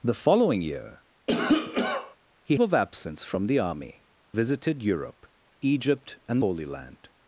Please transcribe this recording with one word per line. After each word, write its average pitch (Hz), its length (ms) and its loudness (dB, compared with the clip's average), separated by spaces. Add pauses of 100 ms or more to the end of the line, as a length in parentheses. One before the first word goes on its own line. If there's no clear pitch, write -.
The 117 120 0
following 165 480 4
year, 73 400 -8 (1400)
he - 160 0
of 214 160 4
absence 95 480 -2
from 98 240 -2
the 131 140 2
army 76 460 -6 (260)
visited 135 500 -2
Europe, 82 460 -2 (320)
Egypt 139 580 0 (120)
and 120 120 2
Holy 87 240 0
Land. 67 460 -14 (160)